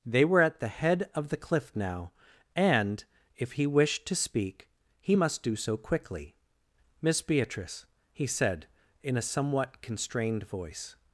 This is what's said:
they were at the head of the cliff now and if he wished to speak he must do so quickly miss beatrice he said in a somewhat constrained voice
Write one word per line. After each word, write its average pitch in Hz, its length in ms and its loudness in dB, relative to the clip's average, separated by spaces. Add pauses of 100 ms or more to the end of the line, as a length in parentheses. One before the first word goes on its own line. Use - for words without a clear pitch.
they 123 200 6
were 180 160 6
at 160 180 4
the 120 80 -2
head 175 460 0
of 147 160 -4
the 156 80 -4
cliff - 380 -2
now 90 360 -4 (440)
and 113 480 2 (320)
if 123 180 -6
he 143 140 0
wished 147 400 4
to 190 80 -2
speak - 540 -4 (300)
he 196 160 2
must 170 300 2
do 110 120 0
so 110 220 -4
quickly - 580 -6 (640)
miss 160 200 0
beatrice 120 640 -4 (260)
he - 140 -4
said 95 420 -2 (340)
in 131 140 -2
a 117 60 0
somewhat 139 600 -4
constrained 113 640 -4
voice 90 520 -12 (180)